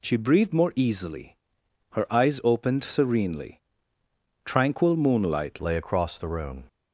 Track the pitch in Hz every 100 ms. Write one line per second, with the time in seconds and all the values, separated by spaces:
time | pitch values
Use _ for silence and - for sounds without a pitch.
0 | - 117 110 170 220 160 175 - 127 101
1 | 87 73 - _ _ _ _ _ _ -
2 | - 117 135 135 120 117 127 135 - -
3 | 131 117 95 78 65 - _ _ _ _
4 | _ _ _ _ - 135 135 139 170 165
5 | 143 120 95 76 73 - 85 82 - 92
6 | 82 - 82 82 71 67 65 _ _